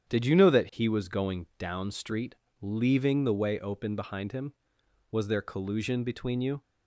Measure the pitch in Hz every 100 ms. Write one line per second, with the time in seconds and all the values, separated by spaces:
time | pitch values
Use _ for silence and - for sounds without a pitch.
0 | _ 120 120 170 196 131 92 - 113 110
1 | 90 101 98 92 82 _ 87 90 98 -
2 | - 110 120 - _ _ 101 107 123 135
3 | 139 139 135 101 104 104 101 104 110 104
4 | 104 98 101 131 143 _ _ _ _ _
5 | _ 110 104 107 - 98 95 107 110 123
6 | 120 120 127 123 131 143 _ _